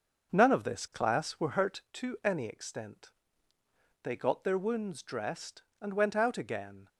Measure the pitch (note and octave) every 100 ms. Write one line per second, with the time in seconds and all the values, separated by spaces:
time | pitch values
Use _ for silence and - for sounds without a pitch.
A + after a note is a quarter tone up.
0 | _ _ _ F3 B3+ G#3+ A2 A2+ - -
1 | A2+ B2 - - D#3 D3+ G3 - _ -
2 | B3+ - G#3+ F3 A2 - - B2+ G#2+ -
3 | - _ _ _ _ _ _ _ _ _
4 | - A#2+ B2+ - G3 F#3+ G3 A#3 G#3 D3+
5 | - A#2+ G#2+ D#3+ - - _ _ G3+ G3
6 | G#3 G#3+ A#3+ A3 A#2+ G#2+ G2+ G2 G2